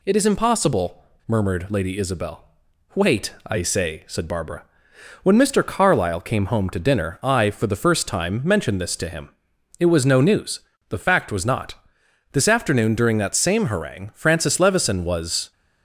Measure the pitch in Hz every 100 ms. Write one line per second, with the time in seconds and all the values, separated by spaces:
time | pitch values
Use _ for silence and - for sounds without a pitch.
0 | - 208 208 202 226 226 160 107 90 -
1 | _ _ - 113 98 90 95 104 92 95
2 | 92 87 85 - _ _ _ _ _ -
3 | 202 110 - - - 92 87 104 85 78
4 | - - 82 87 80 80 _ _ _ _
5 | - - 185 214 269 208 - - 196 143
6 | 87 85 - 110 98 117 92 92 95 127
7 | 82 - 127 131 104 - 110 98 175 160
8 | - 95 85 107 156 208 - 95 87 -
9 | 85 78 73 _ _ _ _ _ 175 165
10 | 131 131 156 202 - - _ _ _ 107
11 | - 180 - 101 101 127 - - _ _
12 | _ _ _ 143 202 226 - 131 110 110
13 | 117 110 98 - 175 220 170 95 73 71
14 | 101 _ 156 165 - - 185 185 - 95
15 | 85 87 82 - - _ _ _